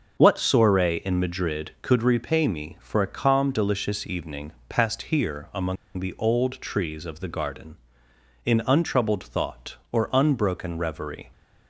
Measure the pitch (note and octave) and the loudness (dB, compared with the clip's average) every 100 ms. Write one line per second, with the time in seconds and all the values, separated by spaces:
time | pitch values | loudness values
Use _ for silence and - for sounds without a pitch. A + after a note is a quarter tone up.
0 | _ _ F3+ - - B2+ A2 F#2+ F2+ E2+ | _ _ 6 6 2 4 6 6 4 0
1 | G2 F2+ F2+ F2+ E2+ D2+ D#2 - - B2 | 0 0 0 0 -2 -2 -8 -12 0 2
2 | A#2+ A#2+ - D#3+ D3 D#2 D2+ - - G#2+ | 4 0 0 0 0 -2 -8 -14 -2 -2
3 | G2 - C3+ C3+ C#3 C3 G2+ G2+ - G#2 | -2 0 2 2 0 0 0 -2 -4 -6
4 | - F2+ D#2 D2 D2+ - - - A2+ - | -6 -6 -6 -10 -10 -14 -6 -2 -2 -4
5 | - D#3 F#2 D2 D2 F#2+ F#2 F#2 _ F#2 | -4 -2 -2 -6 -8 -4 -4 -4 _ -6
6 | F#2 - A2 A#2+ B2+ - - A2 E2 D#2 | -6 -2 0 2 0 -4 -4 -2 -2 -6
7 | E2 D2+ F2+ E2 D2 C2+ D#2 D#2+ _ _ | -10 -8 -8 -4 -6 -6 -16 -18 _ _
8 | _ _ _ _ - A2+ A2 D3 E3 C3 | _ _ _ _ 0 2 4 2 4 0
9 | G#2+ G2+ - F#2 D2 - - - _ A#2 | 2 -2 -2 -4 -4 -8 -18 -18 _ -2
10 | A2 C3 D3+ B2+ G2+ F2 F2 E2 E2 D#2+ | 2 2 2 2 0 0 -4 -4 -4 -4
11 | D2+ D2+ - _ _ _ | -8 -8 -14 _ _ _